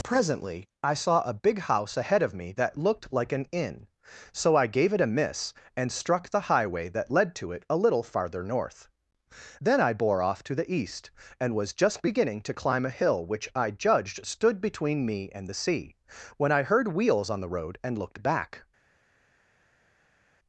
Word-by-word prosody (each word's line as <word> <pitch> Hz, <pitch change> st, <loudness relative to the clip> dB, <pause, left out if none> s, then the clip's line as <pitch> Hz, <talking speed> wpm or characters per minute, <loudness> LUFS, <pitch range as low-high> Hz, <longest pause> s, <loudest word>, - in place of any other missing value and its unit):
Presently 135 Hz, -, 0 dB, 0.2 s
I 145 Hz, +1 st, +2 dB
saw 170 Hz, +3 st, +3 dB
a 120 Hz, -4 st, -5 dB
big 210 Hz, -, +3 dB
house 105 Hz, -, 0 dB
ahead 205 Hz, +1 st, +3 dB
of -, -, -1 dB
me 90 Hz, -1 st, -10 dB
that 125 Hz, -, 0 dB
looked 205 Hz, +1 st, -1 dB
like 120 Hz, -1 st, 0 dB
an 135 Hz, -1 st, -1 dB
inn, 155 Hz, -11 st, -5 dB, 0.4 s
so 165 Hz, -2 st, +4 dB
I -, -, +6 dB
gave 130 Hz, -, +2 dB
it 210 Hz, -, +3 dB
a -, -, +6 dB
miss 110 Hz, -, -1 dB, 0.2 s
and 125 Hz, -1 st, -1 dB
struck 175 Hz, +9 st, -1 dB
the 205 Hz, -2 st, 0 dB
highway 90 Hz, -5 st, +2 dB
that -, -, -4 dB
led -, -, +3 dB
to -, -, -8 dB
it 90 Hz, -, -10 dB
a 155 Hz, -, +2 dB
little 195 Hz, -, +4 dB
farther 90 Hz, -7 st, -4 dB
north. 115 Hz, +8 st, -5 dB, 0.7 s
Then -, -, +4 dB
I 120 Hz, -, +4 dB
bore 105 Hz, -4 st, +1 dB
off -, -, -1 dB
to -, -, -4 dB
the -, -, -3 dB
east, -, -, -4 dB, 0.3 s
and 125 Hz, -2 st, 0 dB
was 100 Hz, -4 st, -2 dB
just 195 Hz, -, +2 dB
beginning 210 Hz, -, 0 dB
to -, -, -5 dB
climb 130 Hz, -2 st, 0 dB
a 130 Hz, -2 st, -5 dB
hill 85 Hz, -, +2 dB
which 110 Hz, 0 st, -5 dB
I 115 Hz, -5 st, +1 dB
judged 95 Hz, -1 st, +1 dB
stood 220 Hz, -3 st, +2 dB
between 150 Hz, -, -1 dB
me 100 Hz, -4 st, -4 dB
and 100 Hz, -2 st, -12 dB
the 95 Hz, -1 st, -5 dB
sea, -, -, -2 dB, 0.4 s
when 145 Hz, 0 st, +3 dB
I 140 Hz, -1 st, +5 dB
heard 210 Hz, -, +3 dB
wheels 160 Hz, -, +2 dB
on 105 Hz, -3 st, -3 dB
the 90 Hz, -1 st, -8 dB
road 90 Hz, 0 st, -6 dB
and 125 Hz, -3 st, -4 dB
looked -, -, -9 dB
back. -, -, -2 dB
125 Hz, 195 wpm, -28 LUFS, 100-165 Hz, 0.7 s, I